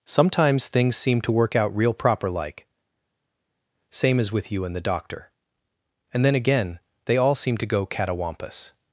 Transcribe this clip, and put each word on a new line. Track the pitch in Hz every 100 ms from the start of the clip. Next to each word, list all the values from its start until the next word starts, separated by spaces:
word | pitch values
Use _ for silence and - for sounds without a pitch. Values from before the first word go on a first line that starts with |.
Sometimes | - - 175 - 151 139 -
things | 127 127
seem | 120 131 120
to | -
work | 113 113
out | 120 104
real | 101 117
proper | 113 127 107 98
like, | 90 78 - _ _ _ _ _ _ _ _ _ _ _ _ _
same | - 131 127
as | 104
with | 107 -
you | 98
and | 90
the | 87
doctor. | 92 87 - - - _ _ _ _ _ _ _ _
And | 123
then | 135
again | 139 120 135 92 85 _ _ -
they | 123
all | 131
seem | 143 - 117
to | 104
go | 107 95
catawampus. | - 92 90 85 80 - - - _ _